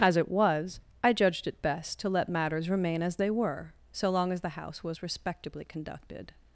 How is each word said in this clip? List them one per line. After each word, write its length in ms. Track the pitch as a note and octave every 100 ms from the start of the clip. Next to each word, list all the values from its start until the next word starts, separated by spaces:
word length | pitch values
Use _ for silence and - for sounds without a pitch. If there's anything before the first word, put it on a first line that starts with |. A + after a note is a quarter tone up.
As 160 | F#3 E3+
it 120 | -
was, 500 | F#3 G#3 D#3 F3+ - - -
I 100 | A#3+
judged 320 | A3+ F#3+ E3+
it 160 | - -
best 380 | D#3 D#3 D#3 -
to 100 | G3+
let 180 | F#3 -
matters 440 | F3 D#3 D#3 E3
remain 320 | G3 F3 E3
as 140 | F3 E3+
they 120 | G3+
were, 440 | A3 G#3 C#3 D#3+ - -
so 180 | - G3
long 220 | F#3 F3+
as 100 | F3+
the 160 | E3+ D#3
house 260 | D#3 D#3
was 200 | E3 D#3+
respectably 600 | E3+ - F3+ E3+ D#3 D3
conducted." 720 | - D#3+ D3+ - - - - - -